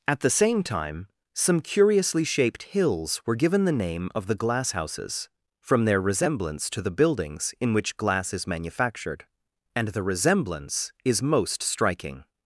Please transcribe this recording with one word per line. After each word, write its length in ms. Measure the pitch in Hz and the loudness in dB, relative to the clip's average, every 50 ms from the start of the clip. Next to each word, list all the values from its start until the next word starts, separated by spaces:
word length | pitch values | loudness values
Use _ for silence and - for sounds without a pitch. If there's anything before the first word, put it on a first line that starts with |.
| _ | _
At 140 | - 143 - | -2 -2 2
the 80 | - 131 | 2 2
same 340 | - - 208 220 240 214 180 | 4 4 4 4 4 0 0
time 440 | - 107 82 76 76 76 80 95 _ _ _ _ _ _ | -2 -2 -4 -4 -4 -6 -10 -12 _ _ _ _ _ _
some 280 | - - - 175 165 | -2 2 2 2 2
curiously 600 | - - - 208 202 208 208 196 185 - - 165 160 | 0 0 4 6 6 6 6 4 2 2 0 0 0
shaped 400 | - - - 127 117 - - - | 0 2 2 2 2 0 -4 -18
hills 580 | - - 202 185 147 98 80 80 78 - - _ | -6 -2 0 2 2 0 0 -2 -4 -6 -4 _
were 100 | - 117 | -2 0
given 300 | 117 147 170 185 202 196 | 2 2 2 4 4 2
the 60 | 185 | 2
name 380 | 156 120 95 85 82 85 90 90 - | 2 0 0 -2 -2 -4 -6 -4 -4
of 140 | - 95 | -6 -2
the 80 | 98 110 | -2 -2
Glasshouses, 960 | 92 113 113 117 127 131 - - 92 80 78 - - - 95 - - - _ _ _ _ _ _ _ | -2 0 -2 0 0 -2 -2 -4 -4 -4 -4 -6 -8 -8 -8 -8 -8 -10 _ _ _ _ _ _ _
from 260 | _ - 139 117 113 | _ 2 2 4 4
their 160 | 110 101 95 | 4 4 4
resemblance 680 | 92 98 98 - 180 151 156 107 90 78 76 73 - - | 2 2 0 2 0 0 0 -2 -2 -4 -4 -6 -6 -6
to 100 | - 110 | -6 -4
the 100 | 90 95 | -4 -4
buildings 640 | 87 - 151 165 147 101 85 73 73 82 - - - _ | 2 2 2 2 2 -2 -4 -6 -6 -6 -6 -8 -4 _
in 120 | 127 120 110 | -2 2 2
which 240 | 107 98 - - | 0 0 -2 -6
glass 360 | - 110 104 95 95 92 - - | -2 0 0 0 0 -2 -4 -6
is 120 | 90 - | -6 -4
manufactured, 800 | 95 87 82 82 82 - - 127 120 - - - 87 73 - - _ _ _ _ _ _ _ _ _ _ | -4 -6 -4 -6 -8 -4 -2 -2 -2 -4 -6 -8 -8 -8 -8 -12 _ _ _ _ _ _ _ _ _ _
and 140 | 120 113 107 | -4 -4 -2
the 140 | 95 110 92 | -2 -2 0
resemblance 880 | 98 92 87 - 160 196 202 147 92 85 73 71 - - - - - _ _ _ | 0 0 2 2 2 2 2 0 -2 -6 -8 -8 -6 -6 -6 -6 -8 _ _ _
is 160 | 131 117 101 | 0 0 2
most 420 | 127 143 156 127 90 - - - - | 2 2 2 2 2 0 -4 -4 -4
striking. 600 | - - - 113 98 87 - - 76 67 65 - _ _ _ _ | -4 -2 0 0 0 0 -2 -8 -12 -12 -12 -18 _ _ _ _